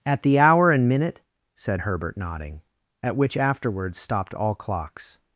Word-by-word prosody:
"At 140 0 -1
the 140 0 +5
hour 165 +4 +8
and 125 -5 +3
minute," 145 +6 -1 0.3
said - - -4
Herbert, 90 -2 -5
nodding, 80 -5 -10 0.4
"at - - -3
which 140 -1 +1
afterwards 120 -10 -2
stopped 95 -5 -5
all 105 0 -2
clocks. - - -9
120 Hz, 155 wpm, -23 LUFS, 95-140 Hz, 0.4 s, hour